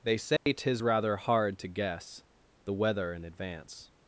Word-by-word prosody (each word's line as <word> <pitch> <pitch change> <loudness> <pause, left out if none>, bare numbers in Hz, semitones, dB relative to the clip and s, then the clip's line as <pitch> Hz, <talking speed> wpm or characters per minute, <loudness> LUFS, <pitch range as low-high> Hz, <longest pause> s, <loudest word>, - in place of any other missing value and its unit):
They 110 0 +3
say 150 +4 +2
'tis 130 -4 -1
rather 110 -3 +3
hard 105 -1 +2
to - - -8
guess 95 -2 -5 0.4
The 100 - -3
weather 100 -4 0
in 85 -1 -10
advance. 85 -2 -11
105 Hz, 160 wpm, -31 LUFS, 95-115 Hz, 0.4 s, They